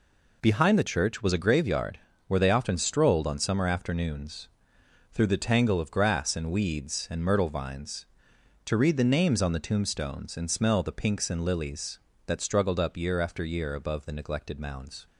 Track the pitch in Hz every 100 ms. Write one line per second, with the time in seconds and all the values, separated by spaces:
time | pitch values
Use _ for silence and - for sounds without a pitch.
0 | _ _ _ _ 110 104 170 214 113 87
1 | 101 - 95 90 92 143 139 71 52 -
2 | _ _ _ 95 92 113 120 87 - 143
3 | 151 82 76 71 - 98 90 90 - 85
4 | 85 71 73 - - _ _ _ _ _
5 | _ - 107 98 - 117 120 92 78 98
6 | 107 80 - 82 80 95 98 76 71 -
7 | - 85 87 101 85 73 67 67 73 -
8 | - _ _ _ _ _ - 110 147 143
9 | 123 143 180 104 92 82 - 104 98 -
10 | 71 73 - - 85 - 113 104 - -
11 | 107 101 - 85 85 87 73 73 - -
12 | _ _ - 85 - 104 95 87 82 85
13 | 85 90 82 - 82 85 78 73 78 76
14 | - 73 73 73 - 71 73 67 69 -
15 | -